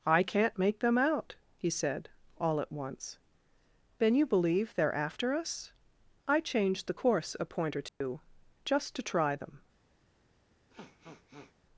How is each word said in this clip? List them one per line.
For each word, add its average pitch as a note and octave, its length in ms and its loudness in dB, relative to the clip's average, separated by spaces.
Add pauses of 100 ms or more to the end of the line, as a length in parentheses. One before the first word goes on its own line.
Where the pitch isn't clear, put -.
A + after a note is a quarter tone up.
"I E3 200 4
can't G#3 340 0
make G3 220 0
them A#3+ 180 2
out," C#4 380 0 (200)
he - 140 -2
said, C#3+ 400 -4 (300)
all D#3+ 200 0
at - 120 -6
once. C#3 480 -10 (800)
"Then A3+ 160 4
you D4 100 6
believe F#3 480 2
they're D#3 220 2
after G3 400 -2
us?" - 380 -6 (540)
"I D4 120 4
changed G3+ 480 0
the F3 80 -4
course G#3 480 0
a E3 40 -2
point D#3+ 300 -4
or C#3+ 80 -4
two, C3+ 400 -8 (420)
just - 340 -2
to B3 60 -6
try D3 340 0
them." - 260 -16 (2250)